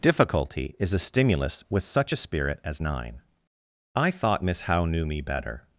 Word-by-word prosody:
Difficulty 65 Hz, -, +2 dB
is 100 Hz, 0 st, +1 dB
a -, -, +3 dB
stimulus 100 Hz, -, +3 dB
with 100 Hz, -2 st, 0 dB
such 140 Hz, -, +2 dB
a -, -, +2 dB
spirit 75 Hz, -, -2 dB
as 75 Hz, +1 st, -6 dB
nine. 65 Hz, -6 st, -6 dB, 0.7 s
I 180 Hz, -, +3 dB
thought 110 Hz, -, 0 dB
Miss 90 Hz, 0 st, 0 dB
Howe 85 Hz, -1 st, +2 dB
knew 80 Hz, -1 st, -1 dB
me 75 Hz, -1 st, -4 dB
better. -, -, -7 dB
85 Hz, 175 wpm, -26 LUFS, 75-100 Hz, 0.7 s, a